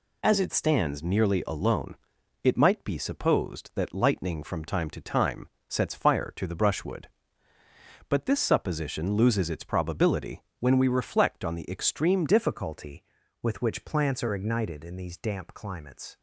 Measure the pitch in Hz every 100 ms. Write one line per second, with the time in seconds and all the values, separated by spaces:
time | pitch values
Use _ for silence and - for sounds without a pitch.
0 | _ _ 214 98 87 - 156 139 78 71
1 | 82 101 107 98 - 78 101 98 - -
2 | _ _ _ _ 135 - 156 214 - 80
3 | - 82 160 127 - - - - 92 95
4 | 123 - 92 80 76 85 78 92 80 -
5 | - 135 87 53 - _ _ - 95 -
6 | 147 117 - - 87 82 104 - - 50
7 | - _ _ _ _ _ _ - - -
8 | - 143 - - - 143 101 80 76 -
9 | 87 104 123 104 82 80 - 92 80 80
10 | 180 87 57 62 _ _ 123 131 131 123
11 | - 214 170 _ 87 85 - 92 - -
12 | 165 190 156 220 156 - 90 78 73 73
13 | _ _ _ _ 120 - 120 - - 151
14 | 143 131 117 101 104 117 104 76 82 90
15 | 90 85 110 98 85 - 104 87 71 -
16 | - -